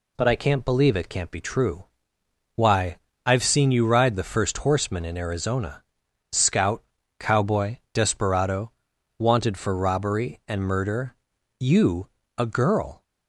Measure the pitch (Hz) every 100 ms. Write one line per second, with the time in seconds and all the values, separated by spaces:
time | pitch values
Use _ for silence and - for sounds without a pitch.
0 | _ - 120 117 143 139 123 127 143 98
1 | 80 95 87 85 - 131 123 - - _
2 | _ _ _ _ _ - 110 98 90 -
3 | _ _ - 127 - 147 139 123 113 117
4 | 131 95 - 113 101 - 139 147 - 90
5 | 85 85 85 85 107 127 78 71 _ _
6 | _ _ _ - - 104 98 113 _ _
7 | _ _ - 110 101 104 101 123 _ -
8 | 107 - 101 92 95 95 113 _ _ _
9 | _ _ 113 117 113 95 104 92 95 92
10 | 101 104 127 73 - 104 95 95 98 110
11 | 131 _ _ _ _ _ 131 190 156 87
12 | - _ _ - 120 117 135 208 82 -
13 | _ _